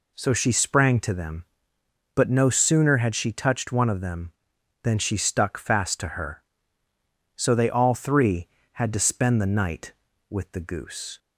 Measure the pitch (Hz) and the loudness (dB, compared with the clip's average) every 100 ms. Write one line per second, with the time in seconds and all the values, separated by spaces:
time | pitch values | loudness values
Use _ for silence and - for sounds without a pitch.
0 | _ - 139 120 131 113 - 143 135 123 | _ -6 -2 0 0 0 2 4 4 2
1 | - 90 80 82 - _ _ _ _ _ | 0 -4 -6 -10 -14 _ _ _ _ _
2 | _ - 117 131 135 - - 160 151 131 | _ 0 2 4 4 2 2 4 4 4
3 | 117 107 113 - 135 135 - 123 120 95 | 2 -2 -6 -2 -2 -2 -2 0 0 0
4 | 92 85 85 _ _ _ _ _ 117 107 | -4 -6 -10 _ _ _ _ _ -2 0
5 | - 104 - - 101 - - 110 92 - | 0 -2 -2 0 -2 -2 -2 0 0 -6
6 | 87 - 76 - _ _ _ _ _ _ | -8 -8 -10 -12 _ _ _ _ _ _
7 | _ _ _ - - 117 117 120 127 117 | _ _ _ -6 0 2 2 2 0 0
8 | - 143 117 87 - _ _ - 113 107 | 0 2 4 0 -6 _ _ -6 -4 0
9 | - - 123 117 98 104 92 80 - _ | -2 0 0 2 2 0 0 -4 -12 _
10 | _ _ _ 101 - 95 85 85 57 - | _ _ _ -8 -6 -10 -8 -8 -8 -12
11 | - - _ | -14 -16 _